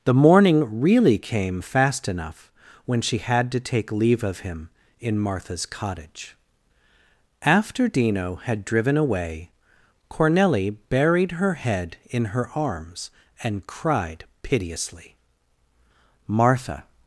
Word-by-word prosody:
The 130 - +3
morning 155 - +7
really 215 - +5
came 95 -5 -4
fast 135 +5 +1
enough 80 -4 -8 0.4
when 120 -2 -1
she 115 +1 -1
had 120 +2 0
to 125 - -1
take 115 -3 -4
leave 115 +2 +2
of 95 -3 -5
him 85 -4 -11 0.3
in 110 -3 -2
Martha's 95 -4 -4
cottage. 90 -7 -10 1.1
After 220 +5 +3
Dino 105 - 0
had 110 -4 -4
driven 115 +7 +1
away, 90 - -2 0.6
Cornelli 155 - +2
buried 170 +7 +2
her 190 +2 0
head 95 - -4
in 120 -2 -2
her 120 +2 -4
arms 90 - -6 0.3
and 105 -6 -5
cried 80 -1 -3 0.2
piteously. 85 -2 -5 1.1
Martha 120 +4 +1
115 Hz, 115 wpm, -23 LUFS, 95-140 Hz, 1.1 s, morning